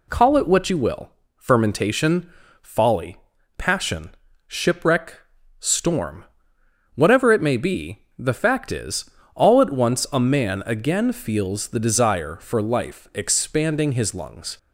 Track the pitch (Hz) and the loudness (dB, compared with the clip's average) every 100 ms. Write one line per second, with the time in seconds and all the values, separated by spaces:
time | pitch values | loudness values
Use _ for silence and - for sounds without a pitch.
0 | _ - 247 294 - 185 - 175 107 71 | _ 4 4 4 4 2 2 -2 -2 -4
1 | - _ _ _ - 120 110 - 101 113 | -14 _ _ _ 2 4 4 0 -2 0
2 | 156 175 175 - _ _ - - 117 98 | 0 0 -4 -20 _ _ -6 0 2 2
3 | 80 - _ _ _ - - 185 - 82 | -4 -16 _ _ _ -6 -2 -2 -4 -8
4 | 78 _ _ _ _ - - 175 165 170 | -10 _ _ _ _ -2 -2 0 0 0
5 | - - _ _ _ _ - - 170 156 | -4 -20 _ _ _ _ -4 -2 0 -2
6 | 78 80 - _ _ _ _ _ _ - | -6 -12 -20 _ _ _ _ _ _ 2
7 | 160 254 254 220 147 123 170 98 76 101 | 4 6 4 2 2 0 -2 -4 -8 -14
8 | _ - 123 120 214 254 - 73 58 - | _ -6 -6 0 0 0 -4 -8 -6 -10
9 | - _ _ - 160 254 262 131 120 127 | -10 _ _ 2 6 6 4 2 0 0
10 | - 139 123 143 107 95 - 113 135 185 | -2 0 2 2 0 -4 -4 -4 -2 -2
11 | 240 233 - 107 95 104 - 120 113 113 | -2 -4 -4 -2 -2 -6 -6 -2 0 2
12 | 117 92 76 82 - 117 107 117 - - | 2 0 -4 -12 -4 -2 0 -2 -4 -12
13 | _ - 98 - - 151 156 151 151 127 | _ -8 -4 -4 -2 -2 -2 0 -2 0
14 | 104 92 67 58 - - _ | -4 -6 -12 -14 -16 -16 _